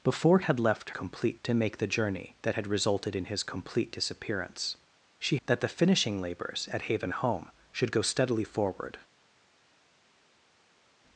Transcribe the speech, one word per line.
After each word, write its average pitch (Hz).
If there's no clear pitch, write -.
Before 165
had 143
left 113
complete -
to 120
make 110
the 107
journey 98
that 113
had 104
resulted 101
in 92
his 101
complete -
disappearance, -
she -
that 120
the 117
finishing 143
labors -
at 110
Haven 104
Home 104
should 117
go 110
steadily 120
forward. -